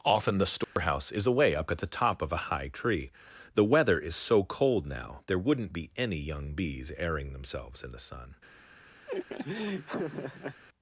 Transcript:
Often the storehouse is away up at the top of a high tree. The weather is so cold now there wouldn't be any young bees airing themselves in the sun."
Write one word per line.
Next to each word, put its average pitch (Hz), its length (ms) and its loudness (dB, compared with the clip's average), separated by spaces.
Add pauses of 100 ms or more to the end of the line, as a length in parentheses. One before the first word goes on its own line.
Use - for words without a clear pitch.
Often 107 360 4
the 95 80 4
storehouse - 640 0
is 104 160 2
away 123 260 6
up 76 160 -2
at 85 80 0
the 92 100 -4
top 110 360 0
of 71 80 -2
a - 180 -2
high 69 200 -2
tree. 80 420 -2 (420)
The 107 120 6
weather 113 340 6
is 76 160 -2
so 104 280 4
cold 110 440 2
now 60 400 -8
there 92 100 2
wouldn't 110 360 0
be 82 220 -8
any 113 220 -2
young 73 360 -6
bees 71 440 -4
airing 76 360 -2
themselves 65 500 -8
in - 80 -12
the - 80 -14
sun." 64 360 -8 (2500)